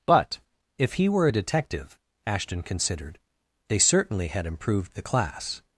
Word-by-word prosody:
But, - - +5 0.4
if 130 +4 +1
he 190 0 +2
were 195 -5 +4
a 150 - +6
detective, 125 +8 -3 0.3
Ashton 90 -1 -3
considered, 85 -5 -3 0.5
they 105 - 0
certainly 100 - +5
had 95 -2 -5
improved 90 +4 -3
the - - -8
class. - - -3
100 Hz, 145 wpm, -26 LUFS, -, 0.5 s, a